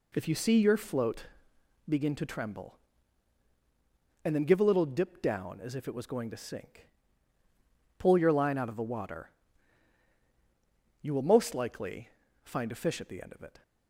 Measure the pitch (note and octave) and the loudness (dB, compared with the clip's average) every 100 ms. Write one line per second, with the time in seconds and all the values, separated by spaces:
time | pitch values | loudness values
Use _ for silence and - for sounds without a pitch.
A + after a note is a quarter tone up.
0 | _ - - D3+ - A3+ G#3 G#3+ - C#3 | _ -6 -2 -2 4 6 6 2 0 0
1 | A#2 - - - _ _ _ _ - D3+ | 0 -2 -12 -20 _ _ _ _ -4 -2
2 | D3+ C#3 D3+ - A2 F#2+ - _ _ _ | 0 -2 -6 -6 -8 -8 -14 _ _ _
3 | _ _ _ _ _ _ _ _ _ _ | _ _ _ _ _ _ _ _ _ _
4 | _ _ E3+ D3+ D3 F#3 G#3 F#3 D#3 C3 | _ _ -2 0 4 4 6 4 2 -2
5 | F#3 - C#3+ G2+ F#2 G2 B2 C3 B2+ - | -4 -2 -2 -2 -6 -12 -10 -8 -8 -10
6 | - B2+ A2+ G#2+ - - - - _ _ | -8 -8 -8 -10 -12 -14 -14 -20 _ _
7 | _ _ _ _ _ _ _ _ _ _ | _ _ _ _ _ _ _ _ _ _
8 | F#3 F#3 E3 C#3+ C#3+ C3+ A#2 A2 A2+ A#2+ | 4 6 6 4 2 -2 -4 -6 -6 -6
9 | F#2 D#2+ - _ _ _ _ _ _ _ | -8 -12 -14 _ _ _ _ _ _ _
10 | _ _ _ _ _ _ _ _ _ _ | _ _ _ _ _ _ _ _ _ _
11 | D3 C#3 C#3 A3+ - B2+ B2 - G2 - | -4 -2 6 6 6 -4 -4 -4 -8 -8
12 | A#2 _ _ _ - C#3+ A#2 A2+ E3+ - | -16 _ _ _ -8 -6 -4 -2 -4 -4
13 | - G2 - - D#2 - _ _ | -10 -12 -14 -18 -20 -20 _ _